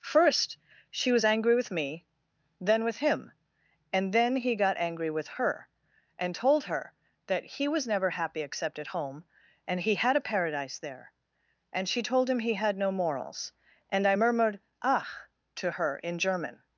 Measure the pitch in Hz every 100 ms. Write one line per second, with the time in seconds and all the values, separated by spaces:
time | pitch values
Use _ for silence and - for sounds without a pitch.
0 | - 302 339 - - - _ - _ -
1 | 254 240 214 220 226 240 233 175 139 165
2 | _ _ _ _ _ _ 180 220 226 220
3 | 285 160 117 _ _ _ _ _ _ 190
4 | 190 214 240 262 240 214 190 - 170 165
5 | 160 156 - - 226 - - _ _ _
6 | _ - 180 175 247 294 190 151 - _
7 | _ _ - 185 - - 285 311 247 202
8 | 185 160 165 156 147 - 160 - 151 180
9 | 139 143 - _ _ _ - 180 190 202
10 | 247 277 - 208 170 147 135 - 151 127
11 | - _ _ _ _ _ _ - 190 240
12 | 220 254 262 254 226 202 214 196 196 190
13 | 170 147 160 - - _ _ _ _ 196
14 | 196 196 233 233 226 202 _ _ 254 233
15 | - - - _ _ - 180 - 160 139
16 | 170 170 185 185 147 120 _